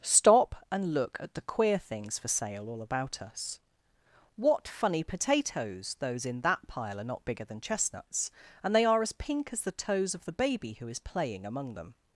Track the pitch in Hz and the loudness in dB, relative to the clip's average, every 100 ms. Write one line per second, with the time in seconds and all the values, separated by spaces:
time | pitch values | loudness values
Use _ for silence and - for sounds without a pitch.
0 | - - 220 233 - - - 196 185 147 | 6 8 10 10 6 -4 -6 -4 0 0
1 | 120 - - - - - 220 202 - 107 | -2 -6 -10 -10 -6 0 2 2 -2 -10
2 | 107 - 113 - 107 101 107 113 110 131 | -6 -6 -2 -2 -4 -8 -8 -10 -4 -4
3 | 135 - 104 - - - _ _ _ _ | -4 -8 -10 -10 -10 -10 _ _ _ _
4 | _ _ _ - 269 294 - - 208 160 | _ _ _ 2 4 4 0 -2 0 0
5 | 160 185 - 285 - 156 110 92 95 - | -2 -4 4 4 2 -4 -4 -6 -8 -6
6 | 131 123 127 123 160 185 - - 110 101 | -4 -4 -4 0 0 0 -4 -8 -6 -6
7 | 117 123 - 113 107 107 - 220 - - | -6 -6 -6 -6 -8 -10 -6 -2 -2 -4
8 | - 214 - - - - 190 220 226 226 | -8 -6 -6 -10 -20 -6 2 4 6 4
9 | 220 - - 294 285 226 - - - 196 | 2 -4 -4 -4 -2 -4 -6 -6 -2 0
10 | 190 175 - 165 269 247 113 107 120 117 | 0 -4 -8 -2 -2 -2 -6 -10 -10 -10
11 | - 185 143 95 101 127 135 98 82 - | -8 -4 -4 -4 -6 -8 -8 -10 -14 -16
12 | _ | _